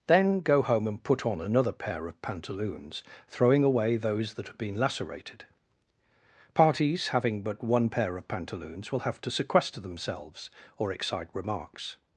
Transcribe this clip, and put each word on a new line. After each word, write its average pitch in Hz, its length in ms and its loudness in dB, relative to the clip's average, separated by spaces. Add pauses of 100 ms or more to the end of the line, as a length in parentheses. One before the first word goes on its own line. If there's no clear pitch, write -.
Then 190 320 6
go 143 220 4
home 113 260 2
and 101 160 -4
put - 220 2
on 104 140 0
another 110 320 2
pair 85 360 -6
of - 140 -12
pantaloons, 90 800 -6 (240)
throwing 135 360 4
away 117 340 4
those 110 360 -2
that - 140 -10
have - 100 -16
been 101 200 -4
lacerated. 92 680 -4 (1080)
Parties 156 560 4
having 113 340 0
but 104 200 -6
one 120 240 2
pair 101 300 -2
of 90 100 -12
pantaloons 90 680 -8
will 127 80 -2
have - 220 -6
to 127 80 -6
sequester - 520 0
themselves 87 720 -10 (280)
or 101 140 -4
excite 87 420 -6
remarks. 95 640 -8 (200)